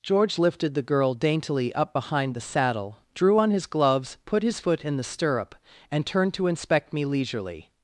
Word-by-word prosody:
George 195 -2 +2
lifted 170 -3 +1
the 145 - 0
girl 135 0 +2
daintily 145 -2 0
up 150 0 -1
behind 140 -1 -1
the 120 - -8
saddle, 115 -3 -1 0.2
drew 190 +4 +5
on 220 0 +5
his 195 -5 0
gloves, 135 -4 +1
put 215 0 0
his 230 -3 0
foot 165 -2 -1
in 145 -2 -3
the 130 - -4
stirrup, - - -2 0.3
and 150 0 -1
turned 190 0 +1
to 185 +1 -1
inspect 160 -3 0
me 150 -2 -2
leisurely. 115 - -4
150 Hz, 190 wpm, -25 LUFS, 130-175 Hz, 0.3 s, drew